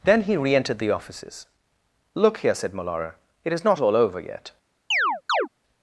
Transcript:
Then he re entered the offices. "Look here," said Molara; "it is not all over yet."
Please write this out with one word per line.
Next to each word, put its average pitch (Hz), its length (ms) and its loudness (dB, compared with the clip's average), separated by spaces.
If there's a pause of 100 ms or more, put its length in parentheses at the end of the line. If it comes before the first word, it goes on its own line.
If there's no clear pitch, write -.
Then 214 200 4
he 196 140 0
re 139 180 2
entered 123 240 0
the 107 120 0
offices. - 560 -6 (680)
"Look 214 240 2
here," 110 160 0
said - 180 -6
Molara; 85 420 -8 (300)
"it 160 80 -2
is 170 120 -4
not 208 160 2
all 107 160 4
over 98 240 2
yet." - 320 -14 (1300)